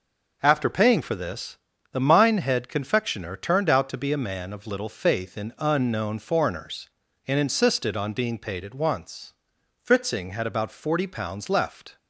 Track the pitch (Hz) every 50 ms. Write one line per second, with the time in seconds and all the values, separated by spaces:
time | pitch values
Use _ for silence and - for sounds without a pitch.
0 | _ _ _ _ _ _ _ _ - 143 151 - - 123 - - 202 247 240 160
1 | - - 110 90 90 85 98 - - - - _ _ _ _ _ _ _ - 131
2 | 127 143 160 190 220 226 220 202 127 135 131 123 123 - - 151 135 - - 214
3 | 208 - - 101 85 82 95 - - - 175 196 202 165 135 135 135 - - 123
4 | 143 139 147 147 123 101 95 92 90 95 104 101 - 110 101 98 104 107 - -
5 | - 180 127 95 92 - - 107 104 110 - - 151 151 151 139 127 120 113 110
6 | 107 107 107 107 - - 170 165 151 120 90 80 - - - - - _ _ _
7 | _ _ _ _ _ - 135 143 147 135 - - 240 240 - - - 113 98 107
8 | 101 107 104 135 123 120 117 107 - 110 98 90 87 101 123 135 156 160 127 85
9 | 82 - - - - - _ _ _ _ _ _ _ _ _ _ _ - 247 247
10 | - - - 101 90 92 - 113 113 113 98 110 110 107 - - - 151 165 170
11 | 190 185 - 123 98 85 92 101 - - 190 180 107 - - - - - - _
12 | _